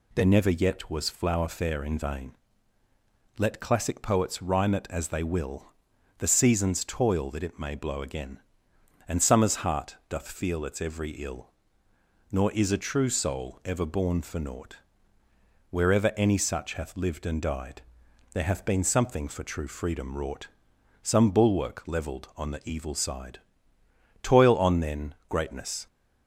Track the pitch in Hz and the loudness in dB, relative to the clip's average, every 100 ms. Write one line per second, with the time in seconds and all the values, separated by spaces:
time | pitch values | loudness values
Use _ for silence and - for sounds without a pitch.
0 | _ - 95 107 98 82 92 - - 78 | _ 2 6 6 6 2 2 0 -6 -6
1 | - - 87 85 82 - 85 76 73 78 | -6 -4 -2 0 -2 -2 -4 -2 -4 -4
2 | 73 69 65 _ _ _ _ _ _ _ | -4 -6 -12 _ _ _ _ _ _ _
3 | _ _ _ - 104 - - 117 - - | _ _ _ -2 -2 -2 0 0 0 -6
4 | - 95 92 - 90 95 101 98 - 87 | 0 0 0 -4 0 2 4 0 -2 -6
5 | 82 80 82 90 67 69 - _ _ _ | -4 -4 -2 -2 -2 -8 -14 _ _ _
6 | _ _ - - 127 110 98 90 - - | _ _ 0 4 6 4 2 0 -6 0
7 | 120 87 69 76 85 - 73 73 76 69 | 2 2 -2 -6 -8 -6 -8 -6 -6 -6
8 | 67 78 67 67 _ _ _ _ _ _ | -6 -8 -10 -14 _ _ _ _ _ _
9 | - 87 - 117 107 - 90 73 - - | -4 0 4 6 6 2 -2 -4 -6 -20
10 | _ 80 - - 95 82 71 - 82 78 | _ -10 -10 -6 -4 -2 -6 -6 -8 -6
11 | 78 73 71 62 - _ _ _ _ _ | -8 -8 -10 -10 -16 _ _ _ _ _
12 | _ _ _ 95 104 110 98 98 - 139 | _ _ _ 0 2 2 0 0 0 0
13 | 131 - 78 65 64 - - 87 80 95 | 0 0 -2 -4 -8 -10 -6 -4 -2 0
14 | 90 87 - 85 71 64 - - _ _ | 0 0 -2 -8 -6 -10 -14 -20 _ _
15 | _ _ _ _ _ _ _ 87 90 101 | _ _ _ _ _ _ _ 2 4 4
16 | 101 - 101 98 - 82 - - 82 - | 2 2 2 2 0 -4 -6 -10 -10 -4
17 | 90 78 90 80 80 65 64 - - - | -4 -2 -4 -2 -2 -4 -8 -16 -20 -20
18 | _ _ _ 95 87 95 - 95 90 127 | _ _ _ -4 -2 -2 0 0 2 0
19 | 123 80 73 - - - 71 - 87 76 | 0 -4 -8 -10 -10 -8 -10 -6 -4 -4
20 | 65 69 69 - - _ _ _ _ _ | -6 -6 -8 -8 -14 _ _ _ _ _
21 | - 113 113 95 117 92 64 - - 82 | 0 4 6 6 6 4 -2 -8 -4 -4
22 | 71 65 - - 76 73 - 80 78 71 | -4 -10 -12 -8 -6 -6 -8 -8 -6 -6
23 | - 67 64 - _ _ _ _ _ _ | -6 -8 -12 -18 _ _ _ _ _ _
24 | _ _ - 127 127 110 92 87 78 73 | _ _ 6 8 8 8 4 4 0 -4
25 | 73 - _ 82 80 64 - - - _ | -8 -12 _ -2 -2 -8 -10 -10 -12 _
26 | _ _ | _ _